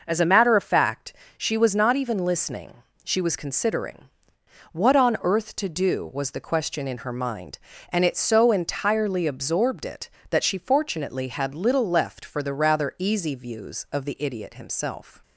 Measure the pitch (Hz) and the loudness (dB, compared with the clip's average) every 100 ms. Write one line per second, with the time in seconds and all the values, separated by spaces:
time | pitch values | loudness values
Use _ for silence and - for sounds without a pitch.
0 | - 165 170 196 240 214 - 165 113 131 | -4 0 4 6 8 6 4 2 2 -2
1 | - - - _ - 220 220 202 220 269 | -16 -20 -20 _ -4 2 2 4 2 2
2 | 247 214 180 175 - 107 - - _ _ | 0 -2 0 -2 -4 -8 -10 -20 _ _
3 | - 185 170 - 143 139 226 165 101 - | -4 -2 -2 -2 -6 -2 -2 -2 -4 -10
4 | 135 _ _ _ _ - - 156 220 285 | -20 _ _ _ _ -20 -14 0 2 4
5 | 247 220 175 214 - - 190 156 185 123 | 4 2 0 0 -2 -8 -6 -2 0 0
6 | 82 139 139 143 - 160 151 - 139 123 | -4 -6 -6 -8 -4 -4 -2 -6 -6 -6
7 | 131 123 127 104 87 - - - - 175 | -6 -4 -4 -6 -10 -16 -20 -20 -4 2
8 | 180 - - 220 240 202 170 - 202 220 | 2 0 2 4 6 4 0 -2 0 0
9 | 208 185 165 131 135 165 247 185 92 - | 0 0 -2 -2 -2 2 2 0 -10 -10
10 | - - - 160 - 185 - 277 302 165 | -16 -18 -2 -2 0 -4 2 2 2 -4
11 | 143 131 131 135 135 143 208 269 208 170 | -4 -4 -6 -4 -4 0 0 2 2 2
12 | 104 - - 147 139 139 156 156 143 - | 0 -8 -8 -4 -4 2 2 4 0 -2
13 | 190 214 165 131 123 113 87 - - 147 | -2 0 -2 -6 -6 -8 -8 -12 -6 -6
14 | 135 - 147 120 101 120 104 - 143 104 | -4 -4 -4 -4 -10 -12 -10 -6 -6 -8
15 | - - _ | -14 -20 _